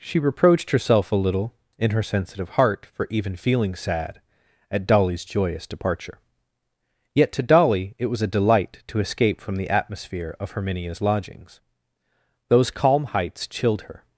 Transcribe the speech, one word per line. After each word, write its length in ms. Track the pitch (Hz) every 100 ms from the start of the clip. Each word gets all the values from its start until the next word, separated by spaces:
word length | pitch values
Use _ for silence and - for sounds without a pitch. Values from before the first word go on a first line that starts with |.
She 140 | - 170
reproached 540 | 143 - 175 170 -
herself 400 | 165 - 110 -
a 40 |
little 380 | 101 95 95 110 _ _ _
in 140 | 110
her 100 | 110
sensitive 480 | 104 101 92 - 92
heart 380 | - 123 98
for 240 | - - 110
even 240 | 110 98
feeling 400 | 92 - 123 101
sad 460 | 90 - 82 80 - _ _ _ _ _
at 160 | 104 92
Dolly's 380 | 107 92 85
joyous 420 | - 101 92 82 -
departure. 520 | - 95 85 - - _ _ _ _ _ _ _ _ _
Yet 200 | - 147
to 100 | -
Dolly 520 | 123 165 156 98 95 -
it 60 |
was 160 | 113 113
a 60 | 104
delight 540 | 104 101 110 - - -
to 140 | 110
escape 400 | 101 - 113 -
from 160 | - 95
the 120 | 95
atmosphere 680 | 101 - 101 - 90 82 -
of 140 | 98
Herminia's 480 | - 98 92 87 82
lodgings. 580 | 104 104 92 - 85 - _ _ _ _ _ _ _ _ _
Those 240 | 120 123
calm 360 | - 135 143 143
heights 380 | 101 90 -
chilled 380 | - - 120 107
her. 220 | - - _